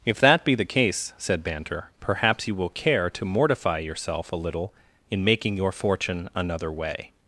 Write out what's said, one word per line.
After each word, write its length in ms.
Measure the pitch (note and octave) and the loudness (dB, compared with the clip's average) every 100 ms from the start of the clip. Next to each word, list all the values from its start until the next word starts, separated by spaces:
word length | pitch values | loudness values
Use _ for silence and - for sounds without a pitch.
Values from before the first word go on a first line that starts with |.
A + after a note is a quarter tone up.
"If 160 | - G#2+ | 0 6
that 240 | C3+ E3 | 6 6
be 120 | - | 4
the 100 | A#2+ | 0
case," 480 | F#2 C3 A#2 - - - | 2 2 2 0 -8 -8
said 280 | - F2 | -2 -2
Banter, 480 | E2 D2+ D2+ D#2+ - _ | -2 -6 -6 -8 -10 _
"perhaps 480 | - F#2+ A2+ A#2 - | -4 2 2 2 -2
you 80 | |
will 140 | F#2+ F2+ | -2 -4
care 400 | - D#3+ B2+ F2 | 0 0 2 0
to 160 | - | -4
mortify 540 | G2 G2+ D3+ B2+ F#2+ D#2+ | -2 2 2 2 0 -2
yourself 520 | D#2+ D#2 - D#2+ - | -6 -8 -4 -6 -4
a 60 | E2+ | -4
little 360 | E2+ E2 F2+ _ _ _ _ | -4 -4 -6 _ _ _ _
in 120 | G2+ | 0
making 340 | G2 A2+ A2 G2 | 4 4 2 0
your 140 | F#2+ | -2
fortune 580 | - G#2 F#2+ - F2 F2 | 0 0 0 -2 -6 -4
another 380 | F#2 F2 E2 D#2+ | -4 -2 -2 -4
way. 400 | D#2 D#2 - - _ | -4 -6 -6 -12 _